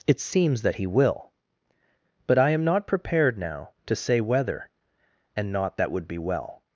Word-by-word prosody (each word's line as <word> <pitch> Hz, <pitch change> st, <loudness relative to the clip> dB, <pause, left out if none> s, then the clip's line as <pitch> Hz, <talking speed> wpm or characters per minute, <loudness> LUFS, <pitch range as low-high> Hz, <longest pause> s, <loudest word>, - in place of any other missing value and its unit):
It -, -, +4 dB
seems 155 Hz, -, +1 dB
that -, -, +1 dB
he 100 Hz, -4 st, -4 dB
will, 130 Hz, +8 st, +2 dB, 1.0 s
but 130 Hz, -, +4 dB
I 130 Hz, +2 st, +6 dB
am 155 Hz, +1 st, +1 dB
not 195 Hz, +5 st, +1 dB
prepared 160 Hz, -, +1 dB
now 80 Hz, -6 st, -8 dB, 0.2 s
to -, -, 0 dB
say 120 Hz, -2 st, +1 dB
whether 125 Hz, +4 st, -1 dB, 0.7 s
and 105 Hz, -2 st, -3 dB
not 95 Hz, -1 st, -3 dB
that -, -, 0 dB
would 90 Hz, -4 st, -5 dB
be 85 Hz, -, -8 dB
well. 90 Hz, +2 st, -6 dB
120 Hz, 180 wpm, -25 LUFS, 95-155 Hz, 1.0 s, I